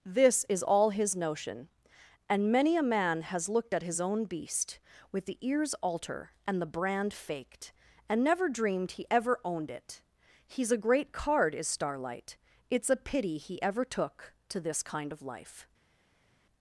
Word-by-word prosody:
'This 250 +5 +6
is 195 -4 +1
all 205 +2 +6
his 205 -2 +1
notion; 160 -3 -5 0.6
and 205 +1 +3
many 280 +7 +6
a 330 - +3
man 195 - +2
has 175 +3 -3
looked 230 -2 +1
at 170 - +1
his 170 0 -2
own 205 +5 0
beast, 180 -6 -3 0.3
with 195 -2 -4
the 190 - -8
ears 285 +4 0
alter 170 -2 -5
and 195 -3 0
the - - -2
brand 195 +6 -1
faked, 145 -10 -10 0.4
and 225 +4 +3
never 355 +4 +4
dreamed 200 - -1
he - - -10
ever 240 +2 +3
owned 170 -4 -4
it. - - -13 0.4
He's 250 -3 -2
a 245 - +5
great 250 +7 +3
card 295 - +2
is 160 - -3
Starlight. 130 -4 -4 0.3
It's 250 +1 +1
a 265 - +6
pity 245 - -3
he 170 +4 -11
ever 200 +7 +1
took 255 - -5
to 195 - -4
this 160 -3 -1
kind 150 -1 -6
of 155 - -12
life.' 130 -4 -13
200 Hz, 170 wpm, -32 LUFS, 170-240 Hz, 0.6 s, This